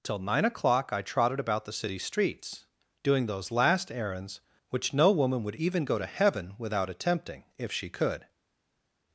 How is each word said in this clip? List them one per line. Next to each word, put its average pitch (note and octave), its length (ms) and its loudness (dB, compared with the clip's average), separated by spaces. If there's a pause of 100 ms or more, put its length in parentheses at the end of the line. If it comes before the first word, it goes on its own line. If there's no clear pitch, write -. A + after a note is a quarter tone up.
Till G#2+ 160 -4
nine G#2+ 260 2
o'clock C3+ 460 2
I G2+ 120 -2
trotted B2+ 360 0
about A2 260 0
the - 80 -10
city F#2+ 260 -6
streets, - 640 -4 (380)
doing C3+ 240 4
those G2 240 -4
last C#3+ 400 2
errands G2+ 500 -6 (280)
which - 240 -2
no D3 180 6
woman C3 320 2
would G#2 140 -4
even E3 320 0
go B2 100 0
to F#2+ 100 -2
heaven G#2 520 0
without G2+ 320 -2
attempting, B2 540 -2 (120)
if B2 160 -6
she - 160 -6
could. G#2+ 380 -2 (880)